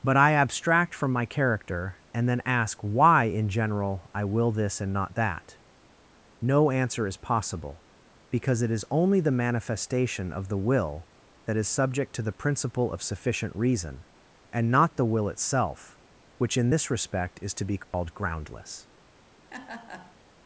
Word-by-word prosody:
But 135 0 +4
I 145 +2 +8
abstract 165 +5 +3
from 140 -2 -1
my 120 -1 0
character, 100 -9 -2
and 120 +1 0
then 125 0 +1
ask, 120 -4 0
why, 130 +7 +6
in 110 -1 -1
general, 100 -3 -2
I 100 +1 -3
will 115 +4 +1
this 105 -2 -2
and 100 -1 -3
not 95 +1 -4
that, 110 -8 -3 0.8
no 145 +4 +4
answer 125 -3 0
is 95 -2 -5
possible, 70 -1 -4 0.5
because 125 0 0
it 120 -2 0
is 110 -3 -2
only 180 +8 +4
the 155 -4 +2
manifestation 120 -4 -1
of 95 +2 -7
the 100 - -3
will 95 - -1 0.4
that 110 -1 -1
is 110 -2 0
subject 135 +2 -1
to 120 - -4
the 110 - -3
principle 125 +2 -2
of - - -7
sufficient - - -3
reason, 105 - -1 0.5
and 115 0 +1
not 155 +4 +5
the 130 - +1
will 110 -2 0
itself, - - -2 0.4
which 125 +1 0
in 120 -1 +3
this 155 -1 +2
respect 95 -7 -3
is 100 -1 -5
to 105 - -5
be 100 -1 -3
called 90 -3 -6
groundless. 80 -6 -8
115 Hz, 160 wpm, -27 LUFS, 100-130 Hz, 0.8 s, I